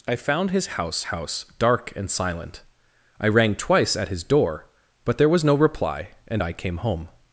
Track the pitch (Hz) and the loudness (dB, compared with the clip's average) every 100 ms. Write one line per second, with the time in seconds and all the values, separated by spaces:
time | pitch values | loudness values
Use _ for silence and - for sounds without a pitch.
0 | - 123 - 147 190 190 185 - 85 - | -4 -4 -2 0 0 -2 -4 -6 -6 -6
1 | - 87 80 - - _ 117 123 - - | -8 -8 -6 -10 -12 _ 2 2 -2 -10
2 | 98 - 90 85 82 - - _ _ _ | -6 -4 -4 -4 -10 -16 -20 _ _ _
3 | _ _ 107 110 110 98 - 180 110 - | _ _ 4 6 4 0 2 2 2 -2
4 | 98 90 - 143 95 76 - _ _ _ | -4 -6 0 2 2 -2 -12 _ _ _
5 | - 120 151 175 151 143 151 - 80 71 | -6 2 4 4 4 4 4 2 -6 -6
6 | - - - 110 85 85 92 85 113 82 | -10 -16 -6 -4 -4 -4 -6 -4 -4 -4
7 | 82 _ _ | -8 _ _